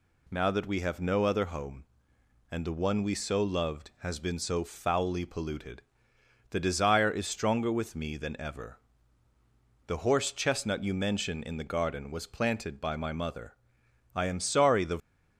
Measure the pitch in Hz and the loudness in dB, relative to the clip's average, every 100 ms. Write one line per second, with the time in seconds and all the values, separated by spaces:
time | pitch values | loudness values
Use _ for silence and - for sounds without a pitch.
0 | _ _ _ 90 95 98 98 98 87 82 | _ _ _ 2 2 2 0 0 0 0
1 | 90 101 101 101 90 80 69 67 - _ | 2 4 4 2 -2 -4 -8 -10 -18 _
2 | _ _ _ _ _ 85 85 82 95 104 | _ _ _ _ _ -4 -4 0 2 2
3 | 101 98 - 101 101 90 82 73 - _ | 0 -2 0 2 2 2 0 -2 -12 _
4 | 92 76 87 87 - 85 85 - 87 87 | -6 -4 -4 -4 0 0 -2 -2 0 2
5 | 92 90 87 - 78 76 - 62 _ _ | 2 -2 -4 -6 -6 -6 -10 -16 _ _
6 | _ _ _ _ _ 95 92 87 101 107 | _ _ _ _ _ 0 0 4 6 6
7 | 107 101 98 - 107 117 117 117 110 82 | 4 0 -4 0 2 2 2 0 -4 -6
8 | 78 76 76 - 76 67 58 - _ _ | -6 -4 -6 -6 -8 -8 -14 -16 _ _
9 | _ _ _ _ _ _ _ _ - 85 | _ _ _ _ _ _ _ _ -6 -2
10 | 110 139 - - 139 139 107 95 98 92 | 2 2 2 -2 -2 0 0 0 0 0
11 | 98 101 - 80 - 80 76 85 82 71 | 0 0 -2 -6 -6 -8 -4 0 0 -2
12 | 69 82 - - 117 113 82 71 82 78 | -8 -8 -10 -2 -2 0 -6 -4 -4 -2
13 | 80 78 85 67 55 _ _ _ _ _ | -4 -2 -4 -6 -14 _ _ _ _ _
14 | _ 90 92 90 - 139 143 113 85 85 | _ -2 -2 -2 0 4 6 6 2 -2
15 | _ _ _ | _ _ _